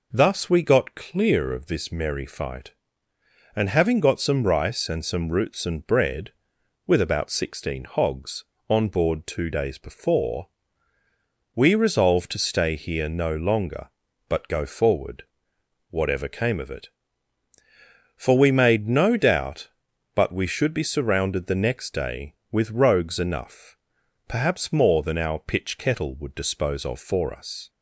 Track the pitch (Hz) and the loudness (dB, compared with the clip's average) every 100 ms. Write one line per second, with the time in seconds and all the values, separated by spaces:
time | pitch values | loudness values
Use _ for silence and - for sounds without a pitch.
0 | _ 117 165 190 - 180 156 135 - - | _ 2 2 2 0 0 6 4 4 -16
1 | - 175 220 110 65 64 - 78 - 85 | -8 -2 2 2 0 -6 -6 -6 -6 -4
2 | 78 69 65 - 69 62 - _ _ _ | -4 -4 -8 -8 -8 -8 -16 _ _ _
3 | _ _ _ _ _ - 101 139 190 240 | _ _ _ _ _ -4 0 2 4 4
4 | 147 - - 139 104 80 85 - - 82 | 2 2 0 2 2 2 0 -4 -6 -4
5 | - 90 82 87 110 - 87 80 - 120 | -4 -4 0 -2 -2 -4 -6 -6 0 0
6 | 78 65 104 _ _ _ _ _ - 160 | 0 -4 -12 _ _ _ _ _ 0 2
7 | 87 76 - - - - - 67 67 - | 2 0 -2 -4 -6 -6 -8 -8 -6 -2
8 | 101 67 65 - _ _ _ 110 110 92 | -2 -2 -10 -14 _ _ _ 0 2 2
9 | 82 80 - - 82 78 69 - - - | 0 0 -6 -6 -4 -4 -6 -8 -18 -6
10 | - 160 64 60 92 _ _ _ _ _ | 0 0 0 -6 -12 _ _ _ _ _
11 | _ _ _ _ _ - 143 214 220 - | _ _ _ _ _ 4 4 6 2 4
12 | 92 90 - - - - 82 78 - 80 | 4 4 0 -6 -2 0 0 -2 -4 -4
13 | 78 85 82 80 87 110 90 - - _ | -2 -4 -4 -2 0 0 -2 -8 -14 _
14 | _ _ _ 80 - 80 71 - 113 85 | _ _ _ -4 -2 -4 -4 2 2 2
15 | 65 - - _ _ _ _ _ _ 80 | -4 -14 -20 _ _ _ _ _ _ -2
16 | 76 69 69 - 117 92 67 64 - _ | 0 -2 -4 -4 -4 -4 -6 -12 -14 _
17 | _ _ _ _ _ _ _ _ - _ | _ _ _ _ _ _ _ _ -20 _
18 | _ _ - 131 139 131 120 113 107 127 | _ _ 2 6 6 6 6 4 2 2
19 | 196 240 127 80 67 - - _ _ _ | 2 4 4 2 -2 -10 -20 _ _ _
20 | _ - 95 90 92 - 151 160 156 - | _ 0 0 0 -4 0 -2 0 -2 -2
21 | 117 95 95 92 87 95 107 127 - - | 0 2 0 -2 -2 0 0 -2 -8 -6
22 | 64 62 69 _ _ 107 110 110 131 95 | -6 -6 -12 _ _ -2 0 2 4 4
23 | 82 - 90 76 - - - _ _ _ | 0 -2 -2 -4 -8 -20 -20 _ _ _
24 | _ _ - 117 147 185 - 156 113 80 | _ _ -8 -4 -2 -2 -2 4 4 4
25 | 76 82 80 78 - 104 - - 135 120 | 0 -4 -2 -4 -4 -4 -4 -6 -4 -2
26 | 73 67 71 - 73 - 73 71 67 62 | -4 -6 -12 -6 -6 -2 -4 -4 -6 -10
27 | - 95 73 - - - - _ | -4 -2 -2 -6 -14 -14 -16 _